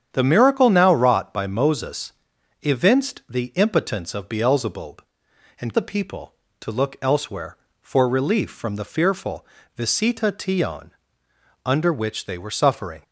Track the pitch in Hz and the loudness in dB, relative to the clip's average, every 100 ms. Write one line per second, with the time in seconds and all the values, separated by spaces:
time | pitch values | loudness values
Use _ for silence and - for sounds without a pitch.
0 | _ 139 131 175 269 269 247 185 185 139 | _ 0 2 6 4 4 4 6 6 6
1 | 127 101 - 104 98 101 147 139 78 - | 4 2 0 -6 -4 0 0 0 -6 -10
2 | - _ _ _ _ _ 147 123 175 262 | -14 _ _ _ _ _ -4 2 4 4
3 | 269 - _ 120 120 - 214 165 - 104 | 0 -12 _ -4 -4 0 2 0 -2 -6
4 | 85 104 98 110 117 143 117 90 78 - | -6 -10 -6 0 2 2 0 -6 -12 -14
5 | _ _ _ _ _ _ 120 226 - 202 | _ _ _ _ _ _ -2 -2 -2 -6
6 | 190 85 73 _ _ _ - 110 135 - | -6 -10 -14 _ _ _ -8 -2 -4 -2
7 | 135 143 - 95 80 - _ _ _ 135 | 0 0 -2 -10 -10 -14 _ _ _ 2
8 | 127 131 143 226 110 - 113 101 104 - | 2 0 0 -2 -2 -6 -6 -6 -6 -2
9 | 175 185 - 80 _ _ _ - 120 - | 0 -2 -8 -10 _ _ _ -8 -4 0
10 | 220 233 214 196 - 190 110 76 78 _ | -2 0 -4 -4 -4 -2 -2 -6 -14 _
11 | _ _ _ _ _ _ 123 143 170 139 | _ _ _ _ _ _ -2 0 0 0
12 | 110 - - 90 101 - 143 - 92 80 | -4 -4 -10 -10 -8 2 2 2 -10 -12
13 | _ | _